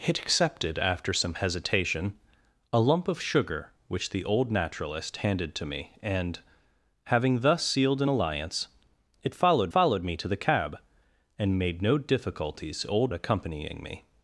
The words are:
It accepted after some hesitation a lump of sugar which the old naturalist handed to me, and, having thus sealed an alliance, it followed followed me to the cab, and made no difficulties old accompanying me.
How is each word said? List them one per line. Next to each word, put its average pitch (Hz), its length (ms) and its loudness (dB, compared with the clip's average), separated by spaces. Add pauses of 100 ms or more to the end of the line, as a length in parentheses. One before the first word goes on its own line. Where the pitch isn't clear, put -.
It 165 140 0
accepted - 600 0
after 92 340 0
some 87 220 0
hesitation 90 800 0 (580)
a 117 60 6
lump 151 280 4
of 175 140 -2
sugar 80 500 -2 (160)
which - 220 -4
the 92 160 -4
old 117 260 2
naturalist 82 680 -4
handed 90 360 -2
to - 120 -6
me, 71 360 -8
and, 92 380 -2 (680)
having 123 360 2
thus 156 220 4
sealed 135 380 2
an 139 80 2
alliance, 85 600 -2 (560)
it - 120 -4
followed 123 380 4
followed 110 380 2
me 85 120 -2
to 90 120 -6
the 98 80 0
cab, 85 420 0 (580)
and 98 220 2
made 87 240 0
no 127 160 2
difficulties 85 880 -4
old 117 260 0
accompanying 85 720 -4
me. - 220 -14 (200)